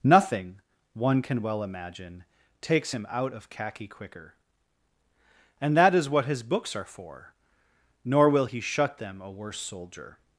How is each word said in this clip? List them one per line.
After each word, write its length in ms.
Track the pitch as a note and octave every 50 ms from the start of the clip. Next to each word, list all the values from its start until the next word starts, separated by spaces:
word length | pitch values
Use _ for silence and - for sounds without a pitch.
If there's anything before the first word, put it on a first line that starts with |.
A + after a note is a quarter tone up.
| -
Nothing, 560 | C3 E3 F#3+ G3+ - A#2+ G2 F#2 F2+ F#2 G2+ _ _ _ _ _ _ _
one 260 | A2 A#2 C3 C3+ C3+
can 220 | B2 - C#3 A#2+ G#2+
well 180 | A2 A2 G#2+
imagine, 600 | G#2 G2 F#2+ F2+ F2 F2 F2+ - F#2 F2 F2 F2+ - _ _ _ _ _ _ _
takes 340 | - - D#3+ D#3 D#3 -
him 140 | - A#2 G#2 -
out 240 | A2+ B2 C3 C3
of 180 | A#2+ A2 - _
khaki 380 | - - G#2+ G#2+ - - A2
quicker; 480 | G2 - - G#2 F#2 - F2 D#2+ - _ _ _ _ _ _ _ _ _ _ _ _ _ _ _ _ _ _ _ _ _ _ _ _ _ _
and 160 | C#3 D3 D3
that 200 | D#3+ F3+ G3 F3+
is 140 | F3+ D3+ C#3
what 160 | D3 D3 B2+
his 180 | C#3 D3 B2 A2+
books 320 | A2+ E3 A3+ - - -
are 100 | G#2 F#2+
for, 480 | - - - F#2 E2 C#2 C2 - - _ _ _ _ _ _ _ _ _ _ _ _ _ _ _
nor 240 | B2 C3+ D3 D3 D3+
will 160 | C#3+ C#3+
he 160 | C3 A#2+ C3 A#2+
shut 400 | A2 - - - D3 C#3 - -
them 220 | A2 G2 F#2+ F#2+
a 100 | F#2+ G2
worse 280 | G2 G2 G#2 G#2+ G2+ -
soldier. 600 | - - G#2+ F#2 F2 F2 - D#2 B1+ - - _ _ _ _